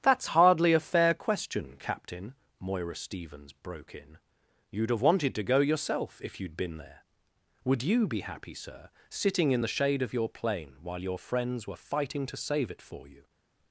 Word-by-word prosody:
"That's 265 -1 +5
hardly 170 0 +7
a 160 - +7
fair 170 +1 +4
question, 125 - -3
Captain!" 90 - -7 0.3
Moira 95 -2 -5
Stevens 75 -6 -10
broke - - -12
in. 75 +2 -16 0.5
"You'd 110 +3 -2
have 120 -1 0
wanted 150 -3 +4
to 105 - -2
go 130 +6 +4
yourself 150 +2 0
if - - -9
you'd 90 -5 -8
been 85 -3 -4
there. 80 - -17 0.6
Would 130 -2 +2
you 220 - +3
be - - -3
happy, - - -10
sir, - - -12 0.2
sitting 185 -8 +2
in 125 -2 +2
the 115 -1 -2
shade 140 -1 +2
of 125 - -3
your 115 -2 0
plane 85 - -5
while 90 +1 -7
your 95 -1 -4
friends 125 -1 -3
were - - -7
fighting 145 -1 -3
to - - -8
save 145 -5 -1
it - - -11
for 70 - -14
you?" 70 0 -22
125 Hz, 185 wpm, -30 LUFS, 90-150 Hz, 0.6 s, hardly